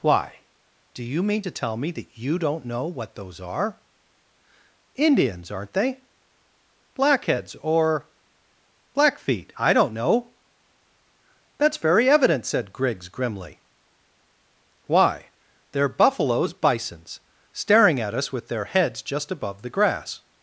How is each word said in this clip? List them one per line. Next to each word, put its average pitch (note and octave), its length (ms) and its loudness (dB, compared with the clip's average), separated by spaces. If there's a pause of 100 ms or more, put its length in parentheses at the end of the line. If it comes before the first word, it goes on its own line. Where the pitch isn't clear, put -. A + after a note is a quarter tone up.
Why, B2+ 360 2 (580)
do B2+ 80 -8
you C3 180 -4
mean G#3 220 0
to F#3+ 100 -6
tell A2+ 240 -4
me C#3 160 -4
that - 260 -12
you C#3 220 -4
don't D#3+ 260 -2
know A#2+ 220 -6
what C#3 300 -10
those F#2 240 -12
are?" B2+ 400 -6 (1120)
"Indians, D3+ 560 2
aren't G2+ 220 -8
they? B3+ 300 -2 (920)
Blackheads F3 640 0
or D#3+ 520 0 (840)
blackfeet C3+ 640 0
I B2+ 160 2
don't F3 200 4
know." D3 420 0 (1200)
"That's D4+ 200 2
very G3+ 320 2
evident," A#3+ 360 4
said A#2+ 260 -4
Griggs G#2 380 -4
grimly. G2 560 -6 (1160)
"Why, D3 480 2 (420)
they're C#3 160 0
buffaloes D3 640 2
bisons, A#2 680 -2 (320)
staring G3+ 480 4
at G#2 160 -2
us C3+ 160 -4
with B2 160 -6
their A2 200 -4
heads C#3 360 -2
just C#3+ 300 -6
above G2+ 300 -8
the A#2+ 120 -10
grass." A2+ 460 -2 (220)